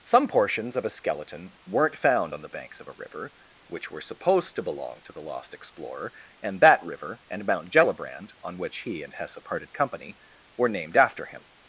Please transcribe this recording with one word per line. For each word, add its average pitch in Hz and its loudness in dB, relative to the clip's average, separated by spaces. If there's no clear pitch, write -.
Some 254 6
portions 117 0
of 127 0
a 110 -2
skeleton 80 -6
weren't 143 2
found 117 2
on 76 -8
the 76 -14
banks 67 -12
of 69 -14
a 69 -14
river, - -12
which - -10
were 80 -10
supposed - 2
to 117 -2
belong 69 -6
to - -16
the 78 -12
lost 71 -10
explorer, 71 -10
and 98 -6
that 151 10
river, 82 -10
and 101 -6
Mount 90 0
Gellibrand, 85 2
on 90 -10
which 87 -6
he 87 -6
and - -12
Hesse - -8
parted - -6
company, 110 -4
were 120 4
named 87 -2
after 117 6
him. - -16